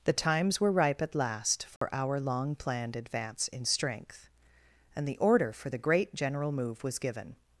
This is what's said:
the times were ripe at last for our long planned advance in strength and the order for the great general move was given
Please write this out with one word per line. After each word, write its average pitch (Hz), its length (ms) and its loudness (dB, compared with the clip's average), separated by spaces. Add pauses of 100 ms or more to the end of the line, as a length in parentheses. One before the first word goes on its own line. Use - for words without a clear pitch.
the 160 100 4
times 160 460 2
were 208 120 4
ripe 151 320 4
at 151 100 -4
last 113 560 -2
for - 240 -4
our 135 260 0
long 135 360 0
planned 120 400 -4
advance 113 540 -6
in 127 160 -8
strength - 640 -4 (680)
and 147 120 -2
the 180 120 -4
order 190 340 4
for - 160 -8
the 123 80 -4
great 160 380 2
general 143 360 -2
move 123 320 -2
was 131 140 -4
given 113 380 -6 (240)